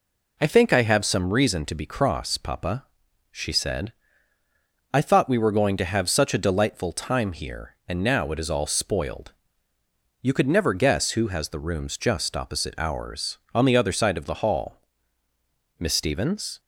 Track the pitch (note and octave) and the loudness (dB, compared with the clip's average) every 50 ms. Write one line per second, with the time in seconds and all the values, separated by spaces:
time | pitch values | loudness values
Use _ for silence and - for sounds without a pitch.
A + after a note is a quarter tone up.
0 | _ _ _ _ _ _ _ _ D3 D3+ - D3+ - - D#3+ B2+ A#2 G#2+ G#2+ G#2 | _ _ _ _ _ _ _ _ -4 4 6 6 6 8 4 4 6 6 4 4
1 | G2 - - G2 F2+ F2+ G2+ B2+ C#3 A#2 F#2 E2+ D2 - E2+ D2+ D2+ - - - | 4 2 0 0 2 2 4 4 4 2 2 -2 -4 -4 -6 -6 -6 -8 -2 0
2 | C#3+ B2 E2+ B1 B1 - - - - C#2+ B1+ - - E2+ G#2 C3+ - _ _ _ | 0 0 0 -2 -4 -6 -6 -6 -4 -8 -8 -4 -4 -4 -4 -4 -8 _ _ _
3 | _ _ _ _ _ _ _ - - - - - - - B1+ C2 F#2+ A2 _ _ | _ _ _ _ _ _ _ -10 -8 -4 -4 -2 -2 -2 -4 -4 -6 -8 _ _
4 | _ _ _ _ _ _ _ _ _ _ _ _ _ _ _ _ _ _ - C#3 | _ _ _ _ _ _ _ _ _ _ _ _ _ _ _ _ _ _ 0 0
5 | - - G3+ F#3+ - - B2+ A#2 A2 A2 G2+ G#2+ G#2 G2+ G2 F#2 F#2+ E2+ G2+ G2+ | 2 6 4 4 6 4 2 2 2 2 4 4 2 2 2 0 -2 0 0 -2
6 | F#2 - - - C#3 - - G#2 F#2 G2+ F#2 F#2+ G#2+ G#2+ - - F#2+ E2+ - - | 0 2 2 2 2 2 0 0 0 2 2 2 0 0 0 -4 -6 -6 -6 -8
7 | - - B2+ B2+ A2 G2 E2 C#2+ D#2+ B1+ A#1+ A#1 A1 - _ _ _ - F2+ F2 | -4 -2 -2 -2 0 -2 -6 -8 -10 -10 -10 -12 -14 -16 _ _ _ -6 -4 -2
8 | F#2+ A#2 C3+ A#2+ D#2 C#2+ D#2 D2+ D#2+ D#2+ D#2+ D2 D2+ - - - - - A2 F#2 | 0 0 0 0 0 -2 -4 -4 -4 -2 -2 -2 -2 -2 -2 -4 -2 -2 -2 -2
9 | D2+ B1+ G1+ - - - _ _ _ _ _ _ _ _ _ _ _ _ _ _ | -2 -4 -6 -10 -16 -20 _ _ _ _ _ _ _ _ _ _ _ _ _ _
10 | _ _ _ _ - B2 C3+ - - B2+ E3 G#3+ G3 C#3 G2+ F#2 B2+ C#3 G2+ C#2 | _ _ _ _ -2 0 0 2 2 4 2 2 2 2 0 2 2 2 2 2
11 | - - - A2+ A#2 G#2 F#2 D#2+ D2+ - - D2+ C#2+ E2 E2+ D#2 C#2+ C#2+ - - | 0 -2 0 -2 -2 -2 -2 -6 -6 -6 -8 -8 -6 -4 -4 -4 -4 -6 -8 -4
12 | - B2 G#2+ - - - - C#2+ C2+ - - - - - - - D#2 D#2+ C#2+ B1 | -2 -2 -2 -2 -4 -6 -6 -6 -8 -6 -6 -6 -6 -6 -6 -4 -4 -4 -4 -6
13 | A#1 A#1 A1 - - - - _ _ _ - A#2 B2+ C3+ B2 B2 A2+ G2 F2 - | -8 -10 -10 -10 -10 -10 -10 _ _ _ 0 2 4 6 4 4 4 2 0 0
14 | A2+ G#2 F2+ E2+ D2+ - D2+ - - A2 F2+ C2+ G#1 - - _ _ _ _ _ | 0 0 0 -2 -4 -6 -6 -2 0 0 0 0 -4 -8 -12 _ _ _ _ _
15 | _ _ _ _ _ _ _ _ _ _ _ _ _ _ _ _ E2+ D#2 - - | _ _ _ _ _ _ _ _ _ _ _ _ _ _ _ _ -4 -2 -2 -2
16 | - D#2+ D2 D2+ G#2+ D#3 G#3 G#3 - - - - _ | -2 -2 -2 -2 -2 -2 -2 -4 -8 -12 -12 -14 _